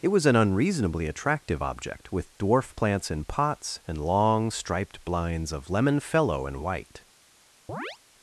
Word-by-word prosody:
It - - +2
was 190 -3 +4
an 140 -4 +8
unreasonably 105 - +3
attractive 90 - -1
object, 65 -3 -6
with - - -6
dwarf 120 +6 +2
plants 100 -5 0
in 75 -1 -5
pots 145 - -2
and 80 -3 -6
long, 105 +8 +3
striped - - -4
blinds 85 -1 -3
of 70 -1 -9
lemon 140 +9 +3
fellow 140 - +1
and 70 -1 -8
white. - - -6
100 Hz, 145 wpm, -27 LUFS, -, -, an